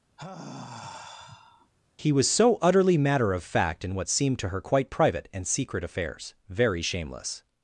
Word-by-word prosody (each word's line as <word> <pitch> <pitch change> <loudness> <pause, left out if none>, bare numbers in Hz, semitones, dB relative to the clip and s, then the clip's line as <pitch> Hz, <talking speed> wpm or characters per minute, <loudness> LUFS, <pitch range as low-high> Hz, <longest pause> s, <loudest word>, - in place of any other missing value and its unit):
He 150 -1 +1
was 130 -3 +4
so 225 +1 +5
utterly 185 +1 +5
matter 140 - +2
of 90 -2 -6
fact - - -2
in 90 - -6
what 95 -2 -6
seemed 135 -4 +1
to 100 - -5
her 95 0 -7
quite 135 +4 -1
private - - +1
and 95 -3 -8
secret - - -2
affairs, - - -8
very 95 -2 0
shameless. 80 -6 -6
120 Hz, 150 wpm, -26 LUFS, 90-140 Hz, -, so